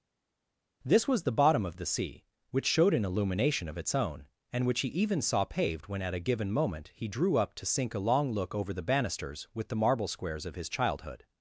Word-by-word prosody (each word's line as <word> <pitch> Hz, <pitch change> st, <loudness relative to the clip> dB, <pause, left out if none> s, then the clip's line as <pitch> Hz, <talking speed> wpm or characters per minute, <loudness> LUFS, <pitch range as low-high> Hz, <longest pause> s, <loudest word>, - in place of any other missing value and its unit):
This 225 Hz, -, +5 dB
was 250 Hz, -8 st, +2 dB
the 120 Hz, -, -1 dB
bottom 145 Hz, -7 st, +6 dB
of 85 Hz, -2 st, -6 dB
the 90 Hz, -2 st, -8 dB
sea, -, -, -2 dB, 0.3 s
which 135 Hz, +1 st, -1 dB
showed 170 Hz, +5 st, +6 dB
an 105 Hz, -, +2 dB
illumination 95 Hz, -, +1 dB
of 80 Hz, +3 st, -8 dB
its 85 Hz, -, -2 dB
own 70 Hz, -, -2 dB, 0.3 s
and 125 Hz, 0 st, 0 dB
which 125 Hz, -1 st, +2 dB
he 135 Hz, -, -1 dB
even 195 Hz, -2 st, 0 dB
saw 100 Hz, -3 st, +2 dB
paved 80 Hz, 0 st, -2 dB
when 100 Hz, -1 st, -5 dB
at 90 Hz, -1 st, -3 dB
a 90 Hz, -, -2 dB
given 110 Hz, +1 st, -1 dB
moment 85 Hz, -6 st, -1 dB
he 115 Hz, -, -6 dB
drew 155 Hz, -, +2 dB
up -, -, +1 dB
to -, -, -10 dB
sink 125 Hz, -5 st, +1 dB
a 100 Hz, -, -2 dB
long 125 Hz, +4 st, +2 dB
look 95 Hz, -2 st, -3 dB
over 100 Hz, -1 st, -3 dB
the 90 Hz, -, -6 dB
banisters 75 Hz, -2 st, -1 dB
with 110 Hz, -1 st, -6 dB
the 120 Hz, -, -4 dB
marble 110 Hz, -1 st, +2 dB
squares 80 Hz, -3 st, -5 dB
of -, -, -8 dB
his -, -, -5 dB
childhood. -, -, -3 dB
105 Hz, 225 wpm, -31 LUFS, 90-130 Hz, 0.3 s, bottom